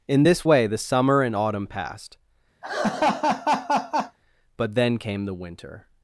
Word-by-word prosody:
In 140 Hz, +1 st, +4 dB
this 165 Hz, +1 st, +4 dB
way 145 Hz, -8 st, +6 dB
the 110 Hz, +1 st, -4 dB
summer 135 Hz, +3 st, +3 dB
and 120 Hz, -4 st, -2 dB
autumn 100 Hz, -1 st, -2 dB
passed, -, -, -11 dB, 2.4 s
but 115 Hz, -3 st, -4 dB
then 120 Hz, -1 st, +2 dB
came 100 Hz, -2 st, -6 dB
the 95 Hz, -, -7 dB
winter. 90 Hz, -2 st, -16 dB
115 Hz, 130 wpm, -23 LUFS, 100-135 Hz, 2.4 s, way